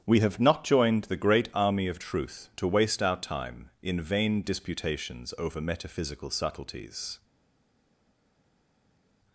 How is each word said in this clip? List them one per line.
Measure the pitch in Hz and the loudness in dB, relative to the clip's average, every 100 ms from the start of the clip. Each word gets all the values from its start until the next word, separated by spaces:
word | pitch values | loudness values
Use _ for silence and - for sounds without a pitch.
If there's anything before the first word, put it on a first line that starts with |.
We | - 113 | 6 6
have | 107 95 | 6 4
not | 131 156 | 4 4
joined | - 139 117 110 | 4 4 6 2
the | - | -2
great | 95 101 110 113 | 0 4 4 2
army | 101 101 98 92 | 0 0 0 -2
of | 85 | -6
truth | - 87 65 - - - | -4 -4 -4 -10 -18 -4
to | 92 | 2
waste | 101 110 - | 4 2 2
our | 95 90 | 0 -2
time | - 73 62 60 58 _ | -4 -6 -6 -12 -18 _
in | 90 90 | -4 -2
vain | 80 101 107 107 | 0 0 2 0
disputations | 98 92 - 82 85 76 - 62 62 - | 0 -4 -4 -4 -4 -4 -6 -10 -12 -6
over | 82 - | -6 -4
metaphysical | 80 85 - - 76 73 69 | -4 -4 -6 -6 -6 -8 -8
subtleties. | - 78 - 69 64 53 - - - _ _ _ _ _ _ _ _ _ _ _ _ _ _ _ _ _ _ _ _ _ | -4 -4 -4 -12 -12 -12 -12 -12 -14 _ _ _ _ _ _ _ _ _ _ _ _ _ _ _ _ _ _ _ _ _